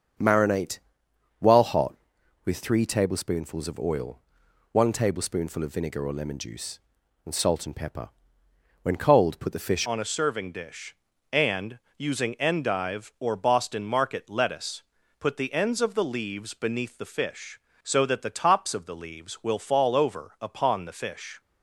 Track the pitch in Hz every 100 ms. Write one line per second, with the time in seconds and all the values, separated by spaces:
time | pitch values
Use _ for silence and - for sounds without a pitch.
0 | _ _ 107 107 104 98 87 - _ _
1 | _ _ _ _ 107 120 110 82 65 -
2 | _ _ _ _ - 90 - 113 110 107
3 | 98 92 - 85 80 80 78 - 85 73
4 | 62 64 _ _ _ _ _ 110 117 110
5 | 110 87 - 90 80 - 76 87 82 73
6 | 71 71 73 69 - 57 - - _ _
7 | _ _ - - 92 82 - - 78 -
8 | 60 _ _ _ _ _ _ _ - 90
9 | - 139 87 - - - - 92 - 113
10 | 104 - 151 110 95 87 82 - - _
11 | _ _ _ 147 139 95 104 120 _ _
12 | 147 123 120 - 147 170 123 95 92 107
13 | 107 _ 120 104 120 123 - 110 104 123
14 | 131 98 - 107 117 76 - - _ _
15 | _ _ 143 139 131 151 214 233 226 202
16 | 165 120 104 101 110 - 117 120 123 _
17 | 101 - 107 - - - _ _ - 135
18 | 135 127 110 - 170 185 - 101 85 85
19 | 85 80 80 - 113 107 - 139 127 127
20 | 147 90 73 _ 110 - 135 104 85 -
21 | 107 85 - - _ _